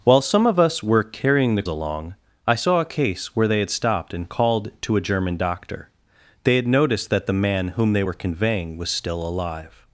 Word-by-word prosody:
"While 130 +3 +7
some 205 - +3
of 230 - +2
us 165 -2 +4
were 110 +1 +3
carrying 120 +3 +2
the 100 - -1
along 80 +1 -6 0.3
I 120 0 +4
saw 175 +9 +2
a 165 - -1
case 135 - -3
where 110 -1 +3
they 110 -1 +2
had 100 - -2
stopped - - -1
and 85 0 -7
called 115 -2 0
to 110 - -1
a 100 - +2
German 95 -3 -1
doctor. 90 +2 -5 0.5
They 125 - +5
had 125 -1 +1
noticed 120 -5 +2
that 100 -2 0
the 95 - -1
man 95 -2 0
whom 110 +4 +1
they 100 -1 +2
were 95 -2 -2
conveying 90 -1 -3
was 85 +1 -4
still 85 -1 -3
alive. 85 -2 -7
105 Hz, 210 wpm, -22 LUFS, 90-120 Hz, 0.5 s, While